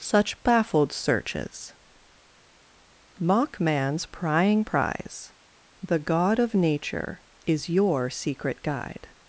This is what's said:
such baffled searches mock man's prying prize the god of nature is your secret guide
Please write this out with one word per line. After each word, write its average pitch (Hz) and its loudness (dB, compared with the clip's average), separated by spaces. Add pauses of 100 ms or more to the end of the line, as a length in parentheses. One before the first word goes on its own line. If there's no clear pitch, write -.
such - 0
baffled 214 2
searches - -4 (1500)
mock 190 0
man's 151 0
prying 185 2
prize - -4 (500)
the 175 0
god 175 2
of 240 0
nature 165 0 (260)
is 156 0
your 165 2
secret - -4
guide - -8 (180)